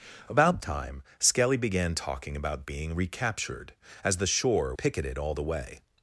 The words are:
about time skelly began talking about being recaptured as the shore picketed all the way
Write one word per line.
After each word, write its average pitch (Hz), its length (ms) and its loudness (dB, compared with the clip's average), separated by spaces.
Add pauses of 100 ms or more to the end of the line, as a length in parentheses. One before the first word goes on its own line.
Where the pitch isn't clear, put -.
(260)
about 156 340 6
time 69 460 -6 (160)
skelly 127 380 4
began 92 380 0
talking 71 420 -6
about 73 280 -4
being 76 300 -6
recaptured - 760 -4 (320)
as 98 120 4
the 92 100 0
shore 82 460 2
picketed 71 440 -2
all 73 200 -2
the 73 80 -4
way 76 380 -4 (200)